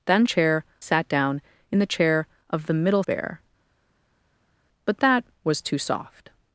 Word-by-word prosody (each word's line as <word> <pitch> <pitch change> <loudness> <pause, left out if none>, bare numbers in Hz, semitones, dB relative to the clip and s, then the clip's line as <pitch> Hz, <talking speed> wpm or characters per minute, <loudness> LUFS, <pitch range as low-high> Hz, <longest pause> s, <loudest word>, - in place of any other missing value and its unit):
Then 190 +6 +5
chair 160 -8 +3
sat 160 0 0
down 140 0 +1 0.3
in 200 - +2
the 200 - +3
chair 160 -4 +2 0.2
of 155 -1 -4
the 165 - 0
Middle 195 +5 +2
Bear, - - -4 1.4
but - - -1
that 255 -3 +5 0.2
was 155 -3 0
too 145 - -3
soft. - - -6
160 Hz, 145 wpm, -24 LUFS, 155-195 Hz, 1.4 s, Then